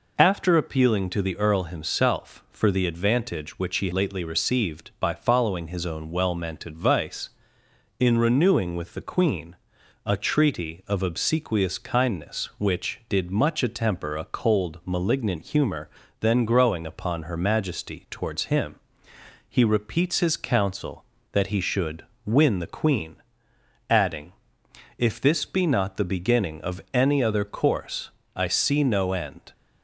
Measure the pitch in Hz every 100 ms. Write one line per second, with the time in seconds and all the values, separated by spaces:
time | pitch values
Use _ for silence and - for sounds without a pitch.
0 | _ - 170 202 - 165 151 135 127 104
1 | 92 104 95 92 107 98 85 85 78 -
2 | 131 95 - - _ - 107 95 90 82
3 | 101 120 117 80 76 - 92 - 92 90
4 | 98 98 82 80 - 127 95 78 - _
5 | 87 82 - 123 113 90 80 90 85 78
6 | 80 85 92 87 82 78 85 80 104 131
7 | 80 - - _ _ _ _ _ _ _
8 | 123 117 117 127 185 147 87 85 82 -
9 | - - 180 87 82 - _ _ _ _
10 | - 101 - - 151 - 80 82 - 98
11 | 92 85 - 160 - 107 92 - - 123
12 | 127 90 76 - - _ 101 90 - -
13 | _ 98 87 98 147 - 120 - 113 87
14 | 76 76 80 - 117 104 87 80 - 90
15 | 92 135 113 85 - 151 127 78 76 -
16 | - _ 110 120 113 120 123 87 82 -
17 | 90 85 80 85 95 110 95 85 - 82
18 | _ - 82 78 - 147 78 - _ _
19 | - - - - _ - 113 107 - 170
20 | 180 - 170 - - 117 101 - 73 73
21 | _ _ _ 101 98 101 - 101 80 78
22 | - _ - 120 151 95 87 - 156 120
23 | 80 - _ _ _ _ _ _ - 113
24 | 95 80 80 _ _ _ _ - - -
25 | 117 - 139 170 - 196 175 110 95 -
26 | 92 92 92 120 90 78 92 90 - 123
27 | 135 143 117 104 101 - 143 87 - -
28 | - _ _ - 90 - - 147 139 101
29 | 92 92 73 73 - _ _ _